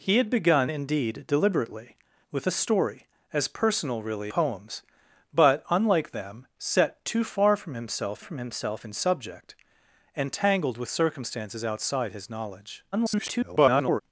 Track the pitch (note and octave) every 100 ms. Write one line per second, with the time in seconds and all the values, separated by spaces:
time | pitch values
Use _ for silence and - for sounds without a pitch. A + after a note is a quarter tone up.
0 | - G#3+ G#3+ A#3 E3+ D3+ B2+ D3+ C#3 D3+
1 | A2+ A2+ C#3 D3 G3 F3 A2+ G#2+ A#2+ _
2 | _ _ _ C#3+ F#3 - - G#3 B2 B2
3 | _ _ _ D3+ - - A3 - C#3+ A#2
4 | G#2+ G#2 G#2 C3 D3+ G2 G#2 - _ _
5 | _ _ _ D#3 D3 C3+ - F3+ A3 F3
6 | D3+ A2+ G2 A2 - _ - - D#3+ -
7 | - A3+ A3+ - G#3 G#3 - A#2+ A#2 -
8 | G#2 G#2 - C#3+ B2 - A2+ A2 A2 G#2
9 | F#3 E3 G#2+ F2 - - _ _ _ _
10 | _ - C#3 - G3+ G3 D3 A#2 B2 -
11 | D#3+ C#3+ A#2+ A#2 G#2+ A2+ A2 G#2+ - C#3
12 | A2 G2+ - A2 A2 F#2+ G#2 - _ G#3
13 | A#3 G#3 - - B3 - C#3 C3 F3 B2+
14 | _